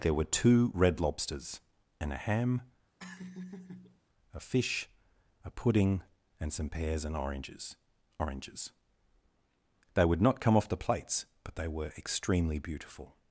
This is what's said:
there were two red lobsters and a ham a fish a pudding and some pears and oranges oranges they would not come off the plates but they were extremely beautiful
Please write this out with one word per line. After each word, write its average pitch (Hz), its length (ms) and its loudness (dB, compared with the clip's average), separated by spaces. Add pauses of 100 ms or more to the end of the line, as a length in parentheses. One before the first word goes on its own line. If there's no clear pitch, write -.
there 80 140 2
were 76 240 0
two 120 340 6
red 87 260 4
lobsters 73 640 -4 (380)
and 73 120 -4
a 67 60 -6
ham 123 460 -2 (1700)
a - 60 -10
fish - 500 -2 (560)
a 85 60 -12
pudding 98 500 4 (380)
and 78 120 -4
some 78 160 -4
pears 80 380 -2
and 78 100 -4
oranges 69 600 -8 (420)
oranges 67 540 -6 (1200)
they 90 100 8
would 85 160 4
not 127 180 4
come 110 160 4
off 104 120 4
the - 100 -4
plates - 480 -4 (180)
but - 120 -14
they 82 120 -6
were 78 300 -6
extremely 82 640 0
beautiful - 580 -12 (120)